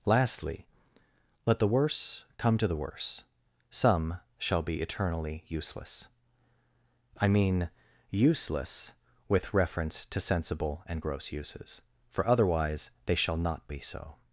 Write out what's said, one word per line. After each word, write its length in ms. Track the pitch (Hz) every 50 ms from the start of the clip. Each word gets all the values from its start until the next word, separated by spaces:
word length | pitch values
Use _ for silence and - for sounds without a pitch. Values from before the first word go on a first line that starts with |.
| _
Lastly, 600 | 101 107 123 131 117 - - - 78 73 - - _ _ _ _ _ _ _ _ _ _ _ _ _ _ _ _
let 140 | 113 110 -
the 80 | 110
worse 580 | 104 113 131 143 151 - - - - - - - _ _
come 200 | - - 117 113
to 100 | 107 113
the 80 | 95 85
worse, 480 | 76 71 - - - - - - - - _ _ _ _ _ _ _ _ _
some 500 | - - - 123 95 85 80 80 85 - _ _ _
shall 240 | _ - - 98 85
be 200 | 78 85 82 82
eternally 640 | 80 - - - 101 90 82 82 80 78 78 82 _
useless. 600 | - 82 78 - - - - - - - - - - _ _ _ _ _ _ _ _ _ _ _ _ _ _ _ _ _ _ _ _ -
I 100 | - 104
mean 420 | 101 101 104 101 95 92 92 - - _ _ _ _ _ _ _ _
useless 840 | - 98 117 151 165 - - - 80 71 65 - - - - - - _ _ _ _ _ _ _
with 240 | 101 92 - - -
reference 520 | 98 90 - - 85 80 78 - - -
to 120 | _ - 95
sensible 640 | - - 95 85 80 - - 76 80 76 73 80 -
and 140 | - 85 80
gross 320 | - 78 71 71 - - -
Uses; 480 | 73 71 - - - - - - - _ _ _ _ _ _
for 160 | - - -
otherwise 680 | 113 123 120 107 92 85 80 78 76 78 76 - - _ _ _
they 100 | - 90
shall 220 | - - - 82
not 300 | 82 85 85 80 - _
be 140 | - 73 69
so. 340 | - - - - - 80 78 _ _ _